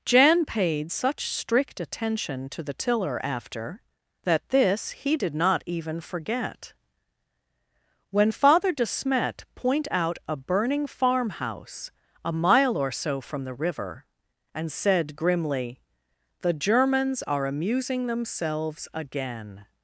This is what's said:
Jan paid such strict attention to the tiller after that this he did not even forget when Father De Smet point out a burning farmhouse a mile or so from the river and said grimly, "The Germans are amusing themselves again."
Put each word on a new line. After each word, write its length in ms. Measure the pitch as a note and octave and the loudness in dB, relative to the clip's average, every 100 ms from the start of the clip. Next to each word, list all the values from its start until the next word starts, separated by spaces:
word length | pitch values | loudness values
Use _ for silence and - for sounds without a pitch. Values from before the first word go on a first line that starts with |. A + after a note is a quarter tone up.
Jan 400 | - B3 C#4+ E4+ | 6 8 8 6
paid 460 | D#4 A3+ F3+ D3+ D#3+ | 2 0 0 0 -4
such 360 | - B3+ - - | -2 -2 -2 -6
strict 520 | - - A#3 C#4 - | -6 0 0 0 -6
attention 680 | E3 - A3+ A3 - C3 C3+ | -8 -4 -2 -2 -4 -6 -6
to 120 | - | -6
the 120 | C#3+ | -6
tiller 460 | C#3 - A#3 E3+ B2 | -4 -2 0 0 -2
after 580 | C#3 B2+ - A#2 A2+ G3 _ _ _ _ | -2 -4 -6 -8 -6 -8 _ _ _ _
that 240 | - D#3+ _ | 0 0 _
this 420 | C4+ G#3 G#3 - | 4 4 2 -4
he 260 | - C#4 D4 | -6 -2 0
did 180 | F3 | 0
not 280 | D3+ F3+ F3 - | 2 2 2 -2
even 340 | F3 D#3 D#3+ | -4 -4 -6
forget 760 | - F3 D#3 B3 E3 - - _ _ _ _ _ _ _ _ _ _ _ _ _ _ | -6 -6 -4 -4 -4 -8 -20 _ _ _ _ _ _ _ _ _ _ _ _ _ _
when 220 | G3+ G#3+ | 2 2
Father 400 | - C#4 E4 F#4+ | 6 6 6 4
De 140 | D4 A#3 | 0 -2
Smet 580 | - C4+ C4 C3+ - - | -2 0 0 0 -4 -18
point 320 | - B3 D4 D4 | -4 0 0 -2
out 260 | F3+ E3 F3 - | -2 0 -2 -6
a 80 | C#3+ | -8
burning 500 | - F#3 A#3+ C#4+ D4 | -2 0 0 -2 -4
farmhouse 1040 | - B3+ B3+ A#3 - B2 G2+ - - - _ _ _ | 0 2 2 -2 -2 -4 -4 -10 -14 -14 _ _ _
a 80 | E3 | -4
mile 440 | D#3+ E3+ A#3+ C#4 F3+ | 0 4 6 4 0
or 140 | C3+ | -2
so 300 | - D#3 C#3 | -2 -4 -4
from 240 | - C#3 | -4 -6
the 100 | C3 | -6
river 500 | B2+ E3+ D3+ G2 E2+ _ _ _ _ _ | -4 -4 -2 -8 -8 _ _ _ _ _
and 180 | D3+ D#3+ | -6 -4
said 420 | - G#3 F#3 D3+ | 0 2 2 0
grimly, 680 | D3 E3+ F3+ D#3 C3+ B2 B2+ _ _ _ _ _ _ | 0 0 2 0 -2 -4 -10 _ _ _ _ _ _
"The 120 | F3 | -2
Germans 680 | D#3 F#3+ A#3 C4+ C4 C4+ C4 | 0 2 4 4 2 0 -4
are 240 | - C#3+ C#3 | -2 -2 0
amusing 640 | C#3+ F3+ B3+ B3 B3+ B3 | 0 0 -2 -2 -4 -2
themselves 800 | A#3 A#3 - D#3+ D#3 D#3+ D#3 - | -4 -4 -4 -2 -2 -4 -6 -10
again." 760 | D#3+ D3+ C#3 C3 A#2 G#2 G2+ G#2 _ | -10 -6 -6 -4 -6 -10 -14 -18 _